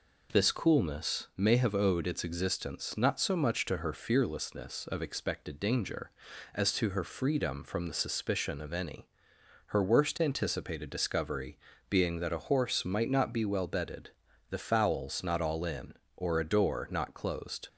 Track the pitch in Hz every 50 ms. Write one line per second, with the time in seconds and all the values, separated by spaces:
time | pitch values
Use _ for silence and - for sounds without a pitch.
0 | _ _ _ _ _ _ - 101 - - - - - 165 160 135 95 78 71 76
1 | - - - - - - _ - 98 107 120 123 127 117 101 98 104 98 90 85
2 | 80 90 85 - - 87 85 87 92 92 - - - - 71 - - - - 107
3 | 113 135 - - - - 190 175 151 120 - - - - 95 85 80 82 - -
4 | - - 117 135 123 82 73 69 - - - 71 60 58 - - - - - 85
5 | 80 76 - - - 95 82 - _ 85 71 73 95 104 120 127 98 - - -
6 | - - _ _ - - - - - - - - 101 - - - 120 101 90 98
7 | 85 - - - 131 139 156 147 90 73 65 69 69 - - 90 87 82 78 -
8 | - - - - - - 104 - - - 80 73 76 73 82 90 92 78 67 -
9 | - _ _ _ _ _ _ _ - - - - _ _ - 104 95 92 113 135
10 | 151 - - - 165 147 139 - - 87 - 87 73 - 82 76 78 71 - -
11 | - - - 85 78 76 76 67 65 65 - _ - - - _ _ _ 101 95
12 | 90 87 85 82 85 82 85 80 - - 143 131 123 - - - - 92 95 107
13 | 117 120 135 135 120 - 117 117 110 101 101 95 92 87 98 92 85 73 69 69
14 | - - _ _ _ _ _ _ _ _ 92 - - - 117 110 107 92 80 69
15 | 67 69 - - - 87 85 82 82 78 80 80 85 85 76 65 - - - -
16 | _ _ _ - 90 87 82 80 80 82 104 107 98 80 67 62 65 - 90 82
17 | 73 - - - - 95 78 67 - - - - - - _